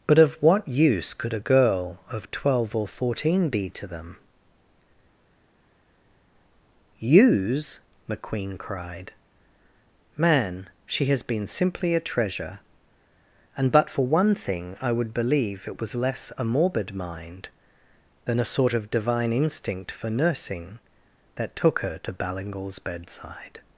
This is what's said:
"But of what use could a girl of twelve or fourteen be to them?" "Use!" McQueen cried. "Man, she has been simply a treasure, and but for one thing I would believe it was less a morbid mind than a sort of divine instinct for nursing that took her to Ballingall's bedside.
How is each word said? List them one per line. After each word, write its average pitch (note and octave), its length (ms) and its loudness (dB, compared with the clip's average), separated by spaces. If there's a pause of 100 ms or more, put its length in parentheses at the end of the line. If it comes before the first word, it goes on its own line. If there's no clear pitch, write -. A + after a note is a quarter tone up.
"But D3+ 120 8
of D3+ 220 8
what F3+ 260 4
use B2 460 2
could A#2 200 -6
a G#2+ 60 -4
girl G#2 720 2
of - 220 -8
twelve B2 440 0
or G#2+ 120 0
fourteen D#3 640 0
be G#2 220 -2
to - 160 -10
them?" E2+ 300 -10 (2750)
"Use!" C#3 840 4 (280)
McQueen G2 500 -6
cried. F2 560 -10 (1040)
"Man, A2+ 540 2 (160)
she - 200 -2
has C3+ 160 2
been G#2+ 260 -4
simply F3+ 460 0
a E3 60 2
treasure, F#2+ 600 -4 (960)
and C3 160 0
but D3+ 180 4
for C3 160 0
one F#3+ 300 4
thing F2+ 460 -6
I B2+ 100 0
would A#2 220 -2
believe A#2 540 0
it G2+ 120 -10
was A2+ 160 -6
less B2+ 420 -4
a B2+ 60 -4
morbid A2+ 500 0
mind F2 540 -10 (800)
than A#2+ 140 0
a A2+ 60 0
sort B2 280 2
of A2 160 -2
divine A#2+ 420 0
instinct A2+ 580 -2
for - 200 -8
nursing A2 680 -4 (560)
that - 200 -6
took - 240 2
her E2 200 -4
to - 120 -6
Ballingall's F#2+ 680 -6
bedside. - 840 -12 (160)